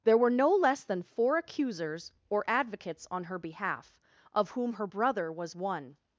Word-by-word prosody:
There 225 0 +8
were 245 +1 +6
no 260 +4 +5
less 300 -8 +5
than 185 -4 -3
four 240 - +2
accusers, 180 - -3 0.2
or 210 0 +1
advocates 210 - -1
on 180 0 -4
her 185 +2 -6
behalf, 170 -1 -6 0.3
of 210 -3 +2
whom 245 -1 -2
her 210 -2 -4
brother 200 -4 0
was 170 +1 -8
one. 170 -7 -5
205 Hz, 175 wpm, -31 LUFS, 175-245 Hz, 0.3 s, There